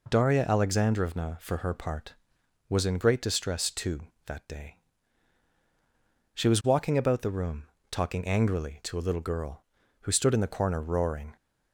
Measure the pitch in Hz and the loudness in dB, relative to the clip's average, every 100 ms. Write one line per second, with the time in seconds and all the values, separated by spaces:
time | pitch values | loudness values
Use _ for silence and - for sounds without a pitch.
0 | - 117 127 139 - 107 101 101 110 107 | 2 4 4 4 4 4 4 4 2 2
1 | 87 85 80 80 - 87 92 87 - 78 | 0 -2 -6 -8 -6 -4 -2 -4 -6 -6
2 | - - _ _ _ _ _ 98 95 90 | -8 -20 _ _ _ _ _ 0 2 2
3 | 113 123 107 - - 82 - - 92 78 | 2 2 -2 -4 -4 -4 -4 -4 -6 -6
4 | 80 _ - 73 - 76 71 _ _ _ | -10 _ -12 -12 -10 -12 -12 _ _ _
5 | _ _ _ _ _ _ _ _ _ _ | _ _ _ _ _ _ _ _ _ _
6 | _ _ _ - 117 113 127 139 - 143 | _ _ _ 0 2 4 4 2 2 0
7 | 131 123 104 95 87 76 76 _ _ - | 2 0 -2 -2 -4 -6 -12 _ _ -4
8 | 87 90 90 101 110 90 76 73 - 87 | -2 -2 0 2 2 2 -4 -10 -8 -4
9 | 87 85 80 82 76 69 _ _ _ _ | -2 -2 -2 -4 -6 -10 _ _ _ _
10 | - - 135 120 98 - 98 85 78 87 | -4 2 2 2 -2 0 -2 -2 -2 0
11 | 85 76 76 - _ _ _ | 0 -2 -10 -18 _ _ _